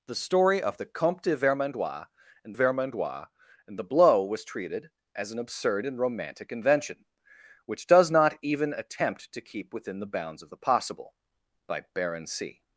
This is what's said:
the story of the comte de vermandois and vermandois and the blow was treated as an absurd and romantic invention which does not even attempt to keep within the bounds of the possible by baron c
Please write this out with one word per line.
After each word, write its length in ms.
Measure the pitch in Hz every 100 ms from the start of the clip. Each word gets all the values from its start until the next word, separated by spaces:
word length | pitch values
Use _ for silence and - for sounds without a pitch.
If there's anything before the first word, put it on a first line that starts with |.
| -
the 80 |
story 460 | 120 - 185 185 196
of 160 | - -
the 80 |
comte 380 | 101 - 165 180
de 120 | 190
vermandois 680 | 139 135 139 139 123 80 71 87 _ _ _
and 120 | 113
vermandois 760 | 104 127 131 135 117 78 67 78 _ _ _ -
and 120 | 95
the 60 |
blow 400 | 90 147 175 107
was 200 | 98 107
treated 460 | - 117 87 110 90 _ _ -
as 160 | 104
an 60 | 113
absurd 480 | 120 - 123 101 131
and 120 | 123
romantic 540 | 123 113 78 - 101
invention 540 | 120 113 147 - - _ _ _ - - _
which 220 | - 107 -
does 240 | 175 170
not 260 | 160 156 -
even 300 | 143 143 147
attempt 580 | 131 - - 139 101 -
to 80 | -
keep 320 | - 107 92
within 260 | 113 - 95
the 80 | 104
bounds 360 | 98 82 78
of 60 | 80
the 80 | 90
possible 580 | - 120 - 78 64 _ _ _ _ _ _
by 160 | 78 -
baron 320 | 90 87 82 80
c 360 | - 82 - _